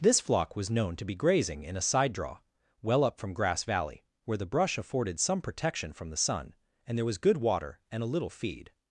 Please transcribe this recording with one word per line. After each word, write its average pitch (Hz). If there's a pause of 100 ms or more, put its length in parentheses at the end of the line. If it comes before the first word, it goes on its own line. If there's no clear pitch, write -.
This 226
flock -
was 101
known 107
to 87
be 95
grazing 92
in 82
a 92
side 131
draw, 78 (420)
well 123
up 120
from 95
Grass 90
Valley, 87 (220)
where 110
the 101
brush 160
afforded 110
some 190
protection -
from -
the 80
sun, - (320)
and 117
there 117
was 113
good 196
water 92 (100)
and 110
a 117
little 135
feed. 73 (180)